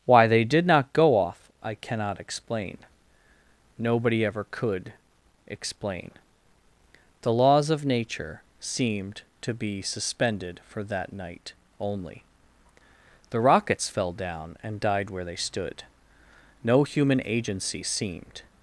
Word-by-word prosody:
Why 120 -2 +10
they 115 0 +6
did 155 +9 +4
not 145 -6 +5
go 160 0 +7
off - - +2 0.2
I 110 -1 -6
cannot 105 -5 -5
explain; - - -6 1.0
nobody 115 -1 +2
ever 105 0 -3
could - - -4 0.5
explain. - - -7 1.1
The 115 - +2
laws 140 +5 +6
of 150 -2 0
nature 120 -4 -3 0.2
seemed 105 -5 -3 0.2
to 120 - -4
be 105 -4 -6
suspended 90 -6 -2
for 105 -2 -9
that - - -6
night 90 -3 -12 0.3
only. 100 -5 -7 1.0
The - - -1
rockets - - +5
fell 90 - -3
down 85 -2 -9
and 105 -2 -9
died 100 -1 0
where 90 -2 -7
they 85 0 -10
stood. - - -5 0.8
No 125 +5 +5
human 140 -2 +2
agency 105 -4 -3
seemed - - -4
110 Hz, 120 wpm, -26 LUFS, 100-125 Hz, 1.1 s, Why